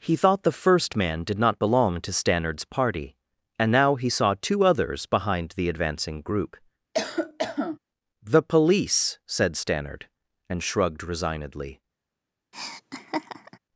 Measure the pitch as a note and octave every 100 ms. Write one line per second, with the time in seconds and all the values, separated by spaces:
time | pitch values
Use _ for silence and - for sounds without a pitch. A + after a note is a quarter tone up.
0 | - E3 F#3+ G3 E3+ - F#3 F3+ - A2
1 | F2 D#2+ E2+ G2+ A#2 G#2 G#2+ B2 A2 E2+
2 | - F2+ - F2 E2 D#2+ - - B2 F2
3 | C#2+ _ _ _ _ - A2 B2 C#3 C3+
4 | B2 - G#2+ G2 - G3+ F#3+ C#3 D#2 C#2+
5 | - G#2+ G2 F2+ E2+ - F2 D#2+ D#2+ D2+
6 | - D#2 D2+ G#2 F2 - _ _ _ -
7 | - - - _ - - D4+ D4+ _ _
8 | _ _ G#2 D#3 - D#3+ D#3 G3 F2 -
9 | - - - - F#2+ D#2 - D#2 C#2+ C#2
10 | - _ _ _ _ F2 - G#2+ F2+ D2+
11 | E2+ E2+ E2+ D#2 D2 D2 C#2 C#2 _ _
12 | _ _ _ _ _ - - - _ -
13 | - - - - - - _